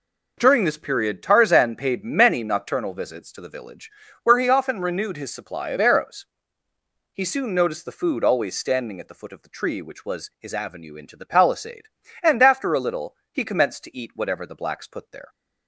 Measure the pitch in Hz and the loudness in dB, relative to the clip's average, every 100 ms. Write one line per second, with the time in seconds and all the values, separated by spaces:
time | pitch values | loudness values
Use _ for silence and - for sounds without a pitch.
0 | _ _ _ _ 247 277 175 - - 131 | _ _ _ _ 4 4 2 -2 -4 0
1 | 107 95 - 214 214 156 120 113 135 117 | 0 -4 4 4 8 6 6 0 -4 -4
2 | 104 160 233 143 107 101 - 131 104 92 | -2 4 4 4 -2 -2 -2 -4 -4 -6
3 | 82 82 - - 85 73 60 64 - - | -8 -8 -16 -16 -14 -14 -14 -18 -20 -20
4 | - - 233 240 254 269 262 220 180 175 | -20 -6 2 2 4 2 0 -4 -2 -2
5 | 214 147 135 - - 80 71 107 226 151 | -4 -6 -10 -12 -10 -8 -4 2 4 4
6 | - - - _ _ _ _ _ _ _ | 0 -16 -20 _ _ _ _ _ _ _
7 | _ - 185 277 254 180 175 151 - - | _ -8 -4 -4 -2 0 0 -2 -12 -4
8 | 175 123 107 127 101 - - 131 120 92 | -2 2 4 4 0 -4 -2 -2 -2 -10
9 | 82 - 101 90 - - 190 107 78 - | -12 -14 -14 -16 -18 -6 -4 -4 -8 -10
10 | 104 90 - _ 107 104 104 85 80 76 | -6 -6 -8 _ -8 -6 -6 -10 -14 -16
11 | 73 78 - 175 170 95 - 50 _ _ | -16 -18 0 4 4 2 -8 -16 _ _
12 | _ - 339 240 262 254 190 147 123 90 | _ -2 0 4 4 4 0 0 0 -4
13 | 76 _ _ - 196 185 139 - - 127 | -6 _ _ -8 -4 2 2 0 -14 -12
14 | 117 - 101 87 85 82 82 73 - 104 | -12 -6 -4 -4 -6 -6 -6 -6 -8 -12
15 | _ - - _ _ _ | _ -18 -18 _ _ _